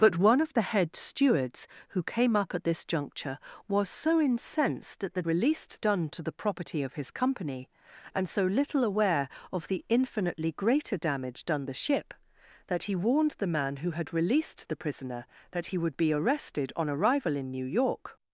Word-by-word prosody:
But 215 -6 +8
one 220 - +7
of 315 0 -1
the 230 -3 +1
head 180 -6 +2
stewards 155 - +2 0.2
who 185 - -1
came 235 +6 +2
up 200 -3 +1
at 175 - -3
this 165 0 0
juncture 145 -3 -3 0.3
was 200 -1 +2
so 320 - +2
incensed 275 -3 0
at 190 - -3
the 185 - -1
released 195 - 0
done 195 -7 +1
to 165 - -6
the - - -3
property 175 -7 -3
of 135 - -5
his 145 -3 -5
company, 165 - -2 0.4
and 190 -1 -1
so 195 - +1
little 275 +9 +2
aware 200 - +2 0.2
of 180 -2 -4
the 190 -2 -3
infinitely 210 -10 +1
greater 225 - +1
damage 135 -6 -3
done 150 -5 0
the 135 - -6
ship, 280 - 0 0.5
that 180 +2 -1
he 195 - +1
warned 270 - +3
the 185 -5 -1
man 140 +1 -1
who 175 - 0
had 165 -1 -5
released 185 - 0
the 155 - -5
prisoner 130 -5 -5 0.2
that 175 -1 -2
he 185 - -2
would 165 -5 -1
be 160 -2 +3
arrested 150 - 0
on 160 -3 0
arrival 200 - +2
in 130 -2 -5
New 130 0 -4
York. 235 - -1
180 Hz, 185 wpm, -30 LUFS, 150-230 Hz, 0.5 s, But